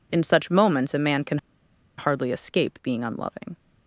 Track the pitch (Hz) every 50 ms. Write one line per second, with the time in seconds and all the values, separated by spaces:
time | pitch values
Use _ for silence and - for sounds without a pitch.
0 | _ _ - 170 165 - 175 160 - - 175 185 214 208 156 131 127 135 - 143
1 | 147 147 143 139 147 - 151 147 _ _ _ _ _ _ _ _ _ _ _ -
2 | - 147 143 131 135 123 - - - - - 185 143 - _ - - 131 123 117
3 | 120 113 - - - - _ - - - 170 _ _ _ _ _ _